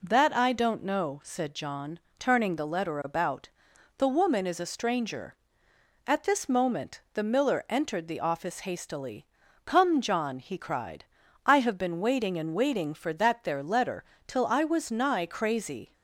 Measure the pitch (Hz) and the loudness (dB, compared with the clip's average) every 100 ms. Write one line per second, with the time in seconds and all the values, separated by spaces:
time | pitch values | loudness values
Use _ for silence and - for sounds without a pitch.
0 | - 233 294 240 247 233 233 220 190 196 | 4 4 4 4 2 2 0 0 -2 -2
1 | 160 143 - - 151 - 147 143 143 170 | -2 -6 -12 -6 -6 -6 -8 -8 -8 -12
2 | _ _ 254 247 208 160 151 170 196 147 | _ _ 2 2 2 -2 -2 -2 -2 -4
3 | 143 160 165 131 - _ _ _ _ - | -2 0 0 0 -10 _ _ _ _ 0
4 | 269 277 381 226 185 170 175 - 233 247 | 2 4 2 2 0 -4 -8 -4 -2 -2
5 | 220 135 87 _ _ _ _ _ _ _ | -4 -8 -12 _ _ _ _ _ _ _
6 | - 302 - 403 - 247 254 190 123 - | -2 0 2 -2 2 2 2 0 -6 -14
7 | _ - 214 254 277 170 - 240 302 185 | _ -4 0 2 2 0 0 -2 -2 -4
8 | 165 156 165 165 185 - 190 175 - 147 | -6 -4 -2 -2 -6 -8 -8 -8 -8 -8
9 | 131 107 - _ _ _ - 330 370 311 | -8 -10 -16 _ _ _ 2 4 6 4
10 | 220 180 143 131 - 180 - 139 98 76 | 2 0 0 -6 -8 -10 -4 -4 -4 -12
11 | - _ _ _ - 285 233 185 180 165 | -18 _ _ _ 4 6 4 0 -4 0
12 | 214 269 208 175 160 165 285 226 151 151 | 0 0 0 -2 -2 0 0 0 -4 -4
13 | 170 160 220 233 - 139 147 233 208 95 | -6 2 2 2 -4 -4 0 0 0 -4
14 | _ _ - 262 240 254 311 330 - 226 | _ _ -6 -2 2 2 2 0 0 -2
15 | 277 220 170 - 220 226 196 123 - _ | 0 0 -2 -2 0 0 -4 -10 -12 _